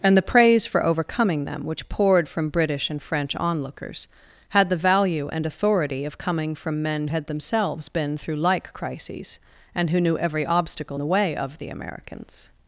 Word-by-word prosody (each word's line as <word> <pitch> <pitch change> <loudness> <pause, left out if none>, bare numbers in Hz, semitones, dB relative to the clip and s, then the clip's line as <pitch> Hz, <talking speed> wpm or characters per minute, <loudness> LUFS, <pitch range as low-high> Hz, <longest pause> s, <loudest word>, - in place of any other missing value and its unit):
And 195 0 +7
the - - +7
praise 230 +2 +7
for - - +1
overcoming 165 - +1
them - - -7
which 160 0 -6
poured 190 -5 +4
from 155 +1 -3
British 155 -3 0
and 150 -1 -6
French 145 -3 -3
onlookers 155 -5 -4 0.4
had 200 -2 +5
the 185 - +2
value 180 -4 +2
and 160 0 -3
authority 155 -5 0
of 150 0 -7
coming 160 -4 -3
from 155 0 -4
men 155 -1 -2
had 160 0 -3
themselves 155 +2 0
been 150 -3 -3
through 150 +1 -5
like 180 +4 0
crises, - - -7 0.4
and 175 -2 0
who 180 +2 +2
knew 165 -2 +2
every 155 -3 -1
obstacle 155 -4 -1
the 145 - -3
way 185 -2 +1
of 135 +3 -6
the - - -9
Americans. - - -12
160 Hz, 180 wpm, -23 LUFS, 150-180 Hz, 0.4 s, And